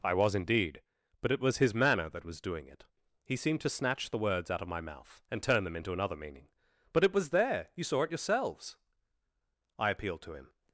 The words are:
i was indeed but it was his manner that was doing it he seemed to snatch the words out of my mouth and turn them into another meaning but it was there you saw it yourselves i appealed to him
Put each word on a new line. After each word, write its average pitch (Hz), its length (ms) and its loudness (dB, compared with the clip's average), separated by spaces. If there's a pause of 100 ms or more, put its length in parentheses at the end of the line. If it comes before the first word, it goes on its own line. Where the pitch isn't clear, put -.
i 92 100 2
was 101 220 4
indeed 95 460 2 (400)
but 123 100 0
it 139 80 0
was 131 180 2
his 127 160 4
manner 110 360 2
that 78 160 -12
was 82 160 -10
doing 80 260 -6
it 69 180 -20 (380)
he 131 120 -4
seemed 156 260 -2
to 151 80 -2
snatch - 400 -2
the 120 80 -4
words 98 320 0
out 87 120 -2
of 90 60 -8
my 85 140 -4
mouth 76 480 -14
and 117 120 -6
turn 117 220 2
them 85 120 -4
into 82 180 -4
another 90 220 0
meaning 73 340 -14 (440)
but 165 100 6
it 190 100 4
was 190 160 0
there 175 460 2
you - 80 -6
saw 139 200 0
it 160 80 -2
yourselves 170 680 -2 (1000)
i 107 120 2
appealed 95 320 -4
to 82 120 -12
him 67 180 -16 (220)